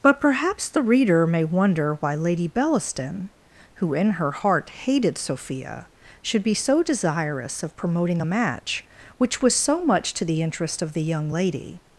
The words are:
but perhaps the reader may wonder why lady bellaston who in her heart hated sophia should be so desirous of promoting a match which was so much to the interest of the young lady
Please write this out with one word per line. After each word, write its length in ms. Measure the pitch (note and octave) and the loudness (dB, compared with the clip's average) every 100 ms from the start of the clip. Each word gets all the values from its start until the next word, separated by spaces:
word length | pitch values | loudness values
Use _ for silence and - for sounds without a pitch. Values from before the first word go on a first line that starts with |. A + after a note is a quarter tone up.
but 180 | C#4 C#4 | 6 6
perhaps 500 | D4 C4 E4+ G#4 - | 2 2 0 -2 -4
the 120 | - | -2
reader 460 | A3+ B3+ A#3 E3 E3 | 2 4 6 4 4
may 160 | E3 | 2
wonder 540 | D#3 F3+ G3 D#3+ D3 D3+ | 2 2 2 2 0 -2
why 160 | D3 | -2
lady 320 | D3 E3+ F3 E3+ | -2 0 0 -2
bellaston 800 | A#3 D4+ C#4 - - C3 F#3+ F#3 _ _ - - | 0 2 0 -2 -8 -8 -8 -10 _ _ -20 -20
who 180 | - E3+ | -6 -2
in 180 | C#3+ G#3 | 0 0
her 200 | E3+ D3 | 0 -2
heart 380 | - G#3 E3+ - | 0 2 2 0
hated 480 | - - C#4 G3+ C#3+ | -8 0 2 2 0
sophia 720 | - C3 - C3 - A#2 - _ - - | -6 -6 -6 -8 -8 -12 -14 _ -20 -12
should 220 | - A3 | -2 0
be 100 | G#3 | 0
so 280 | G#3 - D4 | 0 2 2
desirous 840 | E4+ C4+ E3+ D#3 D3+ C#3 A#2+ - | 2 0 0 0 -2 -4 -6 -8
of 120 | D#3 | -8
promoting 460 | - F3+ E3+ F3 E3+ | -4 -2 0 0 0
a 60 | |
match 600 | D#3+ G#3 G#3 A#2+ - - - - - - | 0 0 -2 -4 -6 -8 -10 -20 -20 -2
which 220 | B3+ - | -2 2
was 140 | B3+ | 2
so 300 | - - D#4+ | 2 0 0
much 280 | E4+ F3+ - | 2 2 0
to 100 | - | -4
the 180 | E3+ D#3+ | -2 0
interest 400 | E3 - D#3+ - | -2 -2 -6 -4
of 100 | D#3 | -6
the 100 | D#3 | -4
young 300 | D#3 D#3+ D3+ | -2 -2 -2
lady 500 | D#3+ F#3 C#3 - F3 _ | 0 -2 -2 -10 -16 _